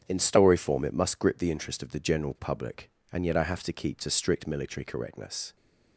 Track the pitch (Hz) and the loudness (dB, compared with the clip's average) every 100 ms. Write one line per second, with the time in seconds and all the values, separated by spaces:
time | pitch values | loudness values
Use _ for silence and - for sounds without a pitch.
0 | - 92 - 101 98 87 - 67 69 67 | -4 -2 4 8 8 8 2 0 0 0
1 | 92 - 98 - 87 76 - - 64 - | 0 2 0 2 -2 -2 -6 -8 -8 -6
2 | - 78 73 - - 71 60 - - _ | -2 0 -2 -6 -6 -6 -6 -10 -20 _
3 | _ 87 87 80 80 90 - - 73 - | _ -4 0 0 0 -4 -6 -6 -6 -6
4 | - - - 80 - 73 65 - 67 62 | -4 -2 0 -2 -2 -6 -6 -8 -8 -8
5 | 57 - 50 - - _ _ _ _ | -8 -12 -12 -12 -12 _ _ _ _